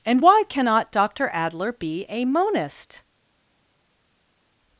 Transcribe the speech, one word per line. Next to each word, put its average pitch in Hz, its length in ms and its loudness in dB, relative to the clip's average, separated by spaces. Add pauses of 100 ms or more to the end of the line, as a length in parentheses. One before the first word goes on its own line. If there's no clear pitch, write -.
And 247 200 2
why 392 260 6
cannot 240 460 0
Doctor 208 400 0
Adler 170 400 -4
be 170 340 -8
a 233 160 -6
monist? 277 800 -4 (1800)